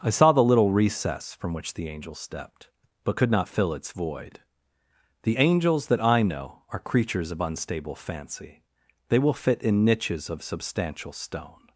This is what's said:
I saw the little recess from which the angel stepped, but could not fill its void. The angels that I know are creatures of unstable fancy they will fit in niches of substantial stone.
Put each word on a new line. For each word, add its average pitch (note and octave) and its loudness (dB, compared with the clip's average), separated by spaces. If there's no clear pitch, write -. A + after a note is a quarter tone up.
I A#2 0
saw D#3 6
the C#3 6
little A#2 6
recess G2+ 0
from F2 -6
which D#2+ -8
the E2+ -6
angel D2+ -12
stepped, - -14
but G2+ -2
could B2 2
not G2 2
fill F2+ 0
its - -10
void. D#2+ -8
The A2+ 0
angels E3 2
that A#2 2
I A#2 4
know C#2+ -4
are - -6
creatures F#2+ -2
of E2 -6
unstable D#2+ -6
fancy - -14
they A#2+ 2
will C#3+ 2
fit - 0
in G#2 2
niches A2 0
of E2 -8
substantial E2+ -8
stone. - -14